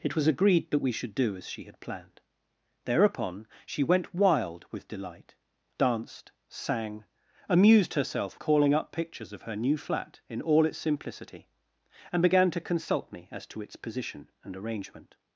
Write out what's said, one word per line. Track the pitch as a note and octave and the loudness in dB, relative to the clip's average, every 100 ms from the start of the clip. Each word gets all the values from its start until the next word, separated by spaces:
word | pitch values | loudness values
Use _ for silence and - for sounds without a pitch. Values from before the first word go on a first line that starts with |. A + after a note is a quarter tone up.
It | D3+ | -2
was | D#3+ D3 | 2 2
agreed | C3+ G3+ F3 - | 4 4 4 2
that | D3+ | 0
we | C3 | 0
should | A2+ A#2 | -2 -6
do | G2+ A#2+ | 0 0
as | F#2+ - | 0 -10
she | - | -12
had | F#2 - | -14 -12
planned. | - F#2+ F#2 _ _ _ _ _ _ _ | -10 -10 -10 _ _ _ _ _ _ _
Thereupon, | - B2 G3+ - G2 F#2 A2 - | -2 2 2 2 -6 -6 -14 -20
she | - - | -10 -4
went | C3+ F#3 - | 2 2 0
wild | F3 G3 C#3+ F2+ E2+ - | 0 2 4 0 -6 -10
with | G2+ - | -12 -8
delight; | G2 F#2+ E2+ - _ _ _ _ - | -8 -8 -10 -20 _ _ _ _ -2
danced, | C3+ A2+ A#2 - - _ _ | 0 0 -6 -16 -20 _ _
sang, | - - A#2+ A2 G#2+ - _ _ _ - | -12 -4 -4 -4 -10 -16 _ _ _ 0
amused | F3+ G#3 A3 E3+ | 6 8 8 4
herself | D3+ B2+ A#2+ G2 - | -2 -2 -4 -4 -6
calling | - D3+ D3 | 0 4 4
up | C#3+ - | 2 -2
pictures | - E3 - F#2+ | -8 -8 -10 -12
of | G2 | -10
her | - | -8
new | G#2+ B2 D3 | -2 0 -2
flat | - E3+ - - _ | -2 -6 -6 -18 _
in | A#2 | -8
all | D#3+ D#3 D#3+ | 2 2 2
its | D#3 | -2
simplicity, | E3 D3 - - - E2+ _ _ _ _ _ - - | -4 -4 -6 -12 -16 -16 _ _ _ _ _ -20 -6
and | F3 | 0
began | F3 F#3 F#3 | 4 6 4
to | E3+ | 0
consult | - E3+ - D3+ - | -2 -4 0 -4 -2
me | F2+ F2 | -16 -10
as | A2 - | -12 -10
to | A2 | -10
its | G2+ - | -10 -10
position | A#2 A2+ A#2 - D2 _ | -8 -6 -8 -12 -18 _
and | - F#2 | -12 -8
arrangement. | A2 A2 F#2+ F2+ - _ _ | -4 -6 -6 -14 -20 _ _